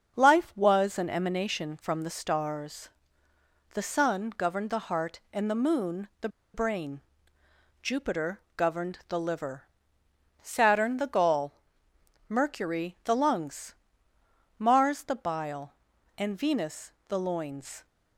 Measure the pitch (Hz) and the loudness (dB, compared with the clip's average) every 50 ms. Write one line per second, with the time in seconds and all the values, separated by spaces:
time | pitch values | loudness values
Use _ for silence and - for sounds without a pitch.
0 | _ _ _ 240 262 277 302 339 339 - _ 196 202 208 196 196 196 202 - - | _ _ _ 6 8 8 8 8 4 -2 _ 2 4 6 6 6 4 2 0 -4
1 | 180 170 - 175 185 180 180 185 196 214 - - 165 151 156 156 - - 160 160 | -4 -2 -2 -2 -2 -2 -2 -2 -2 -4 -4 -6 -6 -8 -8 -8 -6 -4 -4 -4
2 | 160 165 - - - - 160 156 151 151 151 147 147 151 - - - - _ _ | -4 -6 -8 -8 -4 -2 -2 0 0 -4 -6 -6 -8 -12 -14 -16 -18 -20 _ _
3 | _ _ _ _ _ _ _ _ _ _ _ _ _ _ - 208 196 - - 294 | _ _ _ _ _ _ _ _ _ _ _ _ _ _ -8 -6 -6 -2 0 2
4 | 285 254 202 190 208 226 - - 185 175 175 196 208 214 233 220 - - 185 165 | 2 2 2 0 -4 -6 -4 -2 -2 -2 0 -2 -4 -2 -4 -6 -4 -2 -2 -2
5 | 160 170 - - _ _ - 202 208 214 214 226 247 311 - 190 185 175 170 185 | -2 -4 -8 -14 _ _ -4 -4 -2 0 0 2 2 2 2 2 0 -2 -4 -6
6 | 202 - _ _ - 220 - _ _ _ - - 226 220 214 185 156 143 139 143 | -8 -12 _ _ -8 -8 -8 _ _ _ -4 -2 -2 -2 -2 -4 -6 -8 -10 -12
7 | _ _ _ _ _ _ _ _ _ _ _ _ _ _ _ _ - - 247 277 | _ _ _ _ _ _ _ _ _ _ _ _ _ _ _ _ -6 -4 -4 -2
8 | - - 180 165 156 165 196 - _ _ _ - 175 165 160 170 175 180 180 - | -4 -4 -2 -2 -2 -4 -6 -8 _ _ _ 0 0 0 2 -2 -6 -6 -8 -10
9 | - _ 180 170 165 170 165 156 156 135 131 139 _ _ _ _ _ _ _ _ | -8 _ -4 -2 -2 -2 -4 -4 -6 -8 -8 -10 _ _ _ _ _ _ _ _
10 | _ _ _ _ _ _ _ _ _ - - - 233 214 208 208 220 233 254 254 | _ _ _ _ _ _ _ _ _ -8 0 4 6 6 6 4 2 -2 0 -2
11 | 277 262 - 202 175 170 156 143 143 147 _ _ _ _ _ _ _ _ _ _ | -4 0 2 4 4 4 4 2 0 -6 _ _ _ _ _ _ _ _ _ _
12 | _ _ _ _ _ _ 208 240 285 294 - - 202 165 165 165 170 180 - _ | _ _ _ _ _ _ 0 0 0 0 -2 -6 -4 -2 -2 -4 -4 -6 -10 _
13 | _ - 233 247 285 302 254 180 156 143 - - - - - _ _ _ _ _ | _ 0 2 4 4 2 2 0 -4 -8 -10 -14 -16 -18 -20 _ _ _ _ _
14 | _ _ _ _ _ _ _ _ _ _ _ _ 214 226 254 269 269 285 285 - | _ _ _ _ _ _ _ _ _ _ _ _ 4 6 6 6 6 4 0 -4
15 | - - 269 233 _ 175 160 160 156 147 147 143 143 139 _ _ _ _ _ _ | -4 -6 -6 -4 _ -4 -2 -2 -4 -4 -6 -8 -10 -12 _ _ _ _ _ _
16 | _ _ _ - 202 208 202 185 285 302 311 233 165 156 - - - - _ _ | _ _ _ -4 -4 -4 -2 -2 0 0 0 0 -2 -4 -6 -12 -18 -18 _ _
17 | _ _ 196 190 185 180 175 170 156 143 139 139 - - - - - _ _ _ | _ _ -4 -2 -2 -2 -2 -2 -4 -6 -8 -12 -12 -14 -16 -18 -18 _ _ _
18 | _ _ _ | _ _ _